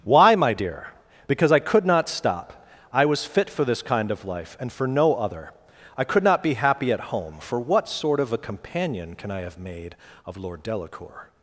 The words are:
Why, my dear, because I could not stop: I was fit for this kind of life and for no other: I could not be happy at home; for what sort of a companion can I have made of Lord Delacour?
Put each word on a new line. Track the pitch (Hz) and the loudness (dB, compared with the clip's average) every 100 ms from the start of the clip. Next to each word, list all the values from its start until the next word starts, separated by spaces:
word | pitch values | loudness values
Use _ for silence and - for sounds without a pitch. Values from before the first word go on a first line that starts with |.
Why, | 104 143 202 | 6 8 8
my | 214 135 | 6 2
dear, | 104 95 78 - - _ _ - | 0 -4 -6 -16 -20 _ _ -4
because | 139 160 | 2 6
I | 151 | 4
could | - 180 | 4 2
not | 180 170 156 | 4 2 2
stop: | - 117 87 - - - - _ | -2 -2 -2 -8 -20 -20 -20 _
I | 123 | 2
was | 147 143 | 2 2
fit | - - 202 | 0 0 0
for | - | -2
this | 131 117 | 0 -2
kind | - 120 107 | 0 0 0
of | 101 | -4
life | 98 87 87 - | -6 -8 -10 -10
and | 123 | -10
for | - 131 | -4 -2
no | 135 156 | 2 2
other: | 117 107 85 80 - _ _ - - | 2 -4 -6 -14 -20 _ _ -16 -6
I | |
could | 131 - | 0 2
not | 196 175 | 4 2
be | 156 | 0
happy | 117 139 139 127 | 0 0 2 0
at | 110 - | -2 -2
home; | 110 80 78 | -6 -6 -14
for | - 120 | -6 -6
what | 120 202 - | 0 0 0
sort | - 156 143 | -4 -2 0
of | 131 | -2
a | 113 | -4
companion | - 101 - 170 180 104 82 | -6 -12 -8 -6 -4 -6 -8
can | 85 104 | -12 -8
I | 98 | -8
have | 90 87 | -8 -10
made | 92 85 85 - - - | -12 -10 -12 -16 -20 -18
of | - 92 | -14 -10
Lord | 92 85 | -10 -8
Delacour? | 110 110 82 - 87 - - _ | -6 -6 -6 -14 -16 -18 -20 _